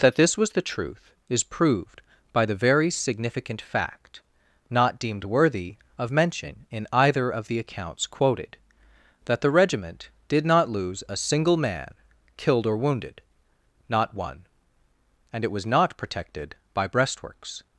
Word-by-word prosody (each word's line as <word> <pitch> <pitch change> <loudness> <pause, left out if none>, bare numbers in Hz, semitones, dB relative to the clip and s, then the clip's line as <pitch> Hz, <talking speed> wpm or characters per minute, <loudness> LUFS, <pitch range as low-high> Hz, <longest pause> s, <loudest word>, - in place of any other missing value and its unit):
That 130 -1 +7
this 165 +2 +6
was 220 0 +2
the 185 -4 -1
truth - - -7 0.2
is 120 -2 +2
proved 130 - 0 0.3
by 115 -2 +3
the 105 - -2
very 135 - +4
significant 120 -6 -4
fact, - - -5 0.5
not 125 +1 +3
deemed 105 -5 -6
worthy 105 - +2 0.2
of 120 0 -4
mention 155 -6 0
in 110 -2 -8
either 130 0 +4
of 110 -2 -6
the 115 -1 -2
accounts - - -6
quoted, - - -1 0.7
that 120 -1 0
the 145 - +4
regiment 145 - +2 0.2
did 150 +2 +2
not 165 -4 +5
lose 95 -3 -5
a 100 - -5
single 160 - +3
man 105 - -3 0.5
killed 115 -1 +2
or 110 -1 +1
wounded; 135 -2 -2 0.7
not - - +1
one, - - -9 0.9
and 115 0 -5
it 115 - -1
was 100 -2 -5
not - - +3
protected - - -9 0.2
by - - -1
breastworks. - - -2
120 Hz, 150 wpm, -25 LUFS, 110-150 Hz, 0.9 s, That